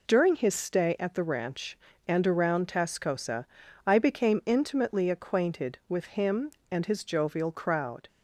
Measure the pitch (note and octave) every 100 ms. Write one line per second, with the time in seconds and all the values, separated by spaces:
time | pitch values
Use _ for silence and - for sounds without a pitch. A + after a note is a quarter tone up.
0 | - A3+ F4+ D#4+ G#3 - - F#3+ E3+ E3+
1 | F3+ F#3 E3 C3 A#2 C3+ - - - _
2 | - F3 F#3 F3 E3+ F3 F3+ F#3 E3+ -
3 | E3 C3 - A#2 - - - - - G#3+
4 | C#4+ - A3+ G#3+ - B3 D4 C#4 A#3+ G3+
5 | F3+ F3 - F#3+ F3 D#3+ B2+ - _ F3
6 | - - G3+ G#3 D4 _ _ F3 E3+ G#3+
7 | - D#3+ D3+ D#3+ D#3+ D#3+ - D#3+ B2+ A#2
8 | - _